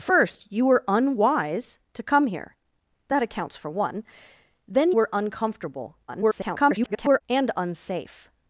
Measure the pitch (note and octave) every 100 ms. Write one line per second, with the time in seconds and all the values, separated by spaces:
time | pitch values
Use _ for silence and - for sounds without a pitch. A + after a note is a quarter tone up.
0 | - F#4 G3 - - G3+ C4 B3+ - G#3
1 | C4+ A#3+ A3 D4 D3+ F3+ - - _ -
2 | - C#4+ C#4+ F3 - _ _ _ _ _
3 | _ F3+ A#3 - E3+ - D3+ F3 F3 G3
4 | - - - _ _ _ _ G3+ E4 A3+
5 | A3 G3+ G#3 - A3 G#3 D#3 C3+ A#2 _
6 | - - F3+ - G3 E3 C#4+ C#4+ - G3+
7 | - C4+ _ B3+ B3+ - F3+ E3+ - F3+
8 | - - - _